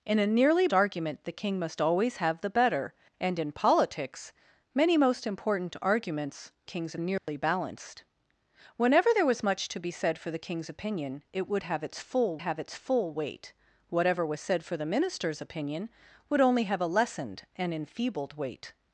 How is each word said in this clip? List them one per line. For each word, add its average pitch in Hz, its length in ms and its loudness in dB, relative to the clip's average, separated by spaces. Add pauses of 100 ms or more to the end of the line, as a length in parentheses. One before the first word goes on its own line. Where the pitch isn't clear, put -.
In 214 140 2
a 208 80 4
nearly 277 460 4
argument 185 520 0
the 170 80 -6
king 196 260 -4
must 170 220 -4
always 175 380 2
have 165 220 0
the 202 100 -4
better, 196 440 0 (240)
and 185 180 0
in 156 140 -2
politics 208 800 0 (420)
many 330 220 4
most 262 300 2
important 190 560 -2
arguments 170 720 -2 (120)
king's 165 360 -6
nearly 170 360 -2
balanced. 156 680 -4 (720)
Whenever 294 380 6
there 392 120 4
was 240 160 2
much 196 280 0
to 185 100 -8
be 170 100 -4
said 165 300 -2
for 170 100 -6
the 160 80 -4
king's 165 320 -6
opinion 151 640 -6
it 185 160 -4
would 196 160 -2
have 165 180 -4
its - 180 -10
full 214 400 0
have 160 180 -4
its - 180 -8
full 214 380 0
weight; 147 400 -6 (380)
whatever 175 360 2
was 151 140 -4
said 175 240 0
for - 140 -4
the 151 80 -2
Minister's 190 560 -2
opinion 156 480 -6 (400)
would 294 100 4
only 247 240 6
have 190 160 -2
a 175 60 2
lessened 165 560 -2 (140)
and 175 180 -2
enfeebled 156 640 -4
weight. 131 340 -6 (220)